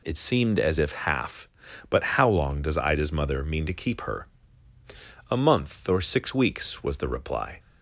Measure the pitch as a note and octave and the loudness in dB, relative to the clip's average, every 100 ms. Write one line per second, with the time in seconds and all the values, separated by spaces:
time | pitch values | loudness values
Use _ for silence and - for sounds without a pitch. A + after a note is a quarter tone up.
0 | - D#2 - B2 A#2 G#2 D2+ D#2+ D2 - | -2 2 4 4 4 2 2 2 0 0
1 | - C#2+ B1 - - _ - - - F#2 | -2 -2 -4 -12 -20 _ -20 -20 0 0
2 | - - B2+ F#2 C#2 C#2+ C#2+ D2+ C#2+ D2+ | 2 2 4 4 2 -2 -2 -2 0 0
3 | D2 D#2 C#2+ C#2 C#2+ D#2 D#2+ F2+ A#2+ A#2 | 0 -2 -2 -2 -2 -4 -4 -4 -6 -6
4 | - G#1 - _ _ - - - - - | -6 -8 -12 _ _ -20 -20 -20 -20 -20
5 | - - - A#2+ D3 A#2 C#2+ - - F#2 | -20 -20 -4 2 4 4 0 -8 0 0
6 | - A#2 - C3 A#2 - - - - C#2+ | 2 0 0 2 0 0 -8 -4 -6 -4
7 | C2 B1+ - A1+ G1+ - _ _ | -4 -6 -4 -6 -6 -12 _ _